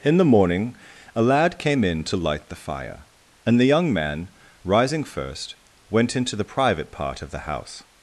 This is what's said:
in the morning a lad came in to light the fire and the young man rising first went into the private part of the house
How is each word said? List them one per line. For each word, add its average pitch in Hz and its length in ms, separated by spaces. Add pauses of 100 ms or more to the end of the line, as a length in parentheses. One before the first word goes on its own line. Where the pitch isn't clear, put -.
in 156 140
the 185 80
morning 104 500 (400)
a 117 60
lad 143 380
came 143 240
in 82 220
to 98 120
light 76 320
the 90 60
fire 67 500 (400)
and 117 140
the 123 60
young 151 280
man 78 360 (340)
rising 131 400
first - 520 (360)
went 113 240
into 127 200
the 104 80
private 104 520
part 67 280
of 69 100
the 71 80
house - 440 (200)